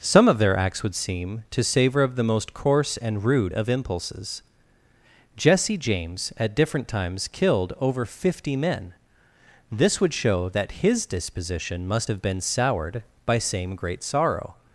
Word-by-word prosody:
Some 205 +5 +9
of 115 - +5
their 95 -3 +4
acts 95 0 -1
would 105 -5 -4
seem 95 +4 -4
to 125 - 0
savor 130 +2 +4
of 130 -2 +2
the 120 - 0
most 110 -3 -1
coarse 145 -1 +2
and 105 -2 -4
rude 120 -6 +2
of 110 +3 -3
impulses. 125 -9 -4 0.9
Jesse 190 +7 +5
James 95 - -3
at 110 -2 -1
different 150 -3 +1
times 95 -3 -3
killed 95 - +1
over 130 -2 0
fifty 155 -1 -3
men. 135 - -2 0.8
This 195 - +3
would 180 -7 +3
show 90 -5 +1
that 100 0 -2
his 220 +5 +2
disposition 90 0 -6
must 115 +3 -1
have 110 -4 -3
been 95 -2 -3
soured 120 +5 0 0.2
by 115 -1 +2
same 90 -4 -2
great 90 -1 -7
sorrow. - - -1
110 Hz, 160 wpm, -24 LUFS, 95-135 Hz, 0.9 s, Some